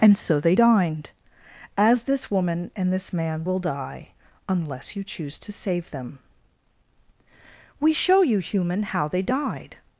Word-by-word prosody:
And 210 Hz, -2 st, +9 dB
so 155 Hz, -6 st, +1 dB
they 165 Hz, +4 st, +3 dB
dined, 185 Hz, -, +4 dB, 0.7 s
as 225 Hz, +4 st, +4 dB
this 275 Hz, 0 st, -1 dB
woman 175 Hz, -3 st, -1 dB
and 185 Hz, -2 st, 0 dB
this 185 Hz, 0 st, -4 dB
man 160 Hz, -2 st, -2 dB
will 185 Hz, +1 st, -1 dB
die, 140 Hz, -7 st, -5 dB, 0.4 s
unless 160 Hz, -4 st, -3 dB
you 200 Hz, -, -4 dB
choose 155 Hz, -6 st, -7 dB
to 210 Hz, -, -7 dB
save 180 Hz, -5 st, -3 dB
them. 135 Hz, -1 st, -9 dB, 1.6 s
"We 315 Hz, +2 st, +4 dB
show 375 Hz, +4 st, +5 dB
you, 230 Hz, -, +3 dB
human, 185 Hz, +2 st, -1 dB
how 150 Hz, -7 st, -1 dB
they 180 Hz, +4 st, -1 dB
died!" 260 Hz, +8 st, -3 dB
185 Hz, 150 wpm, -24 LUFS, 160-210 Hz, 1.6 s, And